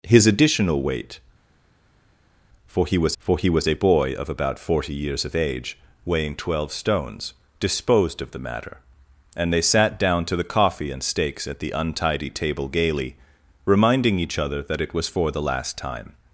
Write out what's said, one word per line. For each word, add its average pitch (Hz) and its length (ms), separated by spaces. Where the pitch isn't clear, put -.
His 104 220
additional 104 560
weight, 65 380
for 90 180
he 92 120
was 80 220
for 90 180
he 92 120
was 80 180
a 78 80
"boy" 76 400
of 67 160
about 69 300
forty 73 340
years 71 320
of 71 100
age, 69 440
weighing 78 300
twelve 76 360
stones, 78 640
disposed 98 640
of 67 120
the 69 60
matter; 60 420
and 85 160
they 85 120
sat 107 360
down 87 280
to 92 100
the 87 80
coffee 87 460
and 67 120
steaks - 440
at 71 140
the 78 120
untidy 78 560
table 69 400
gaily, 71 480
reminding 110 540
each 85 180
other 71 240
that 78 220
it 76 100
was 82 160
for 82 220
the 73 120
last 65 360
time. 64 340